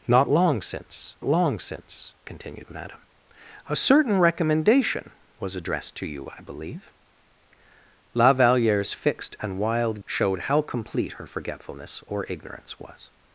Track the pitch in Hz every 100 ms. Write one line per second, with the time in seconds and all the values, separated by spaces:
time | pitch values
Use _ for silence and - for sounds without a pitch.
0 | - 120 135 156 180 120 - - - -
1 | - - 123 165 170 104 - 71 - -
2 | - _ - 87 - 78 - 80 82 -
3 | _ _ _ - - - - 151 - 285
4 | 277 196 170 - 156 156 160 269 226 -
5 | - - _ _ 98 92 85 76 - -
6 | 87 71 69 - - 73 80 165 - _
7 | _ _ _ _ _ _ _ - _ _
8 | _ 120 123 131 120 127 113 104 101 -
9 | 151 - - - 104 95 107 117 117 107
10 | - - 104 95 - 147 151 127 107 127
11 | 95 - 80 - 80 73 - 71 73 -
12 | - 101 - 90 - - - - - -
13 | - _ _